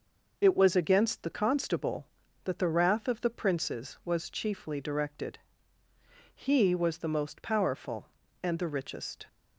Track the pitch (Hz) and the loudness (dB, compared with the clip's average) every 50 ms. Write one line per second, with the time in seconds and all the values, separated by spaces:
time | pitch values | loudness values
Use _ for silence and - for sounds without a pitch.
0 | _ _ _ _ _ _ _ _ 202 196 185 185 190 185 - 185 160 - 185 196 | _ _ _ _ _ _ _ _ 4 4 6 6 4 6 4 2 2 4 4 4
1 | 226 220 - _ - 165 - - 208 226 277 277 - - 180 147 - 127 - 143 | 4 2 -2 _ -8 -8 -4 -2 0 0 0 0 -2 -2 -4 -2 -2 -4 -4 -4
2 | 143 _ _ _ _ _ _ _ _ - 175 - 190 170 156 170 175 180 208 220 | -10 _ _ _ _ _ _ _ _ -6 -2 0 0 0 2 4 4 4 2 0
3 | - 262 233 - - 233 - - - 202 175 160 - - 135 117 123 - - - | 0 -4 -4 -2 -2 -4 -4 0 0 0 0 0 -2 -6 -6 -8 -8 -12 -16 -12
4 | _ 170 170 165 - - - - - 214 202 - - 160 151 143 135 151 147 147 | _ -4 -2 -2 -4 -8 -10 -4 -4 -4 -4 -4 -6 -6 -6 -6 -4 -4 -2 -2
5 | 147 143 _ - 131 117 - - _ _ _ _ _ _ _ _ _ _ _ _ | -2 -4 _ -8 -8 -8 -8 -12 _ _ _ _ _ _ _ _ _ _ _ _
6 | _ _ - - - - _ _ - - 285 277 208 180 175 170 170 170 160 - | _ _ -20 -20 -20 -20 _ _ -2 0 2 4 4 4 4 2 2 0 0 -2
7 | - 160 156 151 147 151 - - - - 220 214 196 147 131 - - - 117 107 | -4 -2 0 -2 -2 -4 -8 -16 -6 -2 0 0 2 0 0 -2 -6 -8 -8 -8
8 | - _ _ _ _ _ _ _ - 180 165 165 180 160 147 139 127 - - - | -8 _ _ _ _ _ _ _ -4 -2 -2 -2 -2 -2 -2 -4 -6 -6 -10 -10
9 | - - - _ - - _ _ _ _ _ | -10 -12 -12 _ -18 -20 _ _ _ _ _